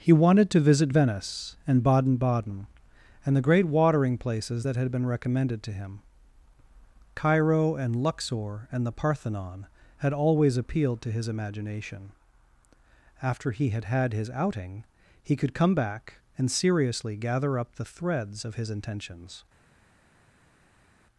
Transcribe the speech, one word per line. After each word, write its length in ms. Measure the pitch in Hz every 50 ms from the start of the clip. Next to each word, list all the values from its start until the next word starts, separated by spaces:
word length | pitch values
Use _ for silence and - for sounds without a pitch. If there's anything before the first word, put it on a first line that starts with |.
| _
He 80 | -
wanted 380 | 165 151 160 175 190 208 214 -
to 100 | - 165
visit 320 | 143 147 147 139 160 139
Venice 680 | 131 156 143 123 104 98 - - - - - - - - -
and 160 | - 131 123
Baden 320 | 110 135 131 131 131 131 131
Baden, 540 | 117 131 127 120 117 107 104 101 98 98 - - - - - _ - - - - - -
and 100 | 139 139
the 60 | 139
great 240 | 123 143 165 190 196
watering 520 | 160 143 156 160 165 156 147 135 127 123
places 480 | 117 - 127 113 110 - - 117 120
that 140 | 113 135 123
had 160 | 123 131 127
been 140 | 123 123 127
recommended 560 | 123 120 117 - 127 123 131 135 127 117 107
to 100 | - 113
him. 300 | 98 98 101 95 98 101 _ - _ _ - _ _ - - _ _ _ - _ - - - _ _ - - _ _
Cairo 640 | - - 156 156 160 156 156 160 160 156 156 156
and 280 | 139 131 117 117 120 131
Luxor 640 | 160 160 - - - 127 113 107 104 104 107 117 -
and 160 | - 123 120
the 60 | 117
Parthenon 760 | 113 - - 151 151 - - 117 107 101 95 90 90 92 101 - _ _ - - _ _
had 120 | - 139
always 460 | 147 143 147 160 160 151 151 143 120
appealed 420 | 123 117 - - 165 147 127 120 117
to 120 | - 120
his 180 | 110 117 113 113
imagination. 840 | 110 110 107 104 101 107 104 107 104 107 104 - - 98 98 98 - _ _ _ _ _ _ _ _ _ _ _ _ _ _ _ _ _ _ _ _ _
After 300 | - 131 123 - - 143
he 180 | 104 - 147 123
had 160 | 101 117 101
had 260 | 98 127 131 131 120
his 180 | 107 107 107 117
outing 520 | 127 127 165 202 196 107 90 90 95 104 - _ _ _ _ _ _ _ _
he 100 | - 147
could 200 | - - - -
come 200 | - 165 180 196
back 420 | 156 120 104 104 110 _ - - _ _ _ _
and 160 | - 131 123
seriously 640 | - - - 185 180 165 139 123 117 - - 113 104
gather 420 | 104 113 117 120 131 139 143 135
up 180 | 123 120 _ _
the 100 | - 110
threads 600 | - - - 170 175 170 131 110 101 101 110 -
of 120 | 117 104
his 160 | 117 117 110
intentions. 720 | 107 104 - 110 104 104 - - 90 85 85 90 - - _ _ _ _ _ _ _ _ _ _ _ _ _ _ _ _ _ _ _ _ _ _ _ _ _ _ _ _ _ _ _ _ _ _ _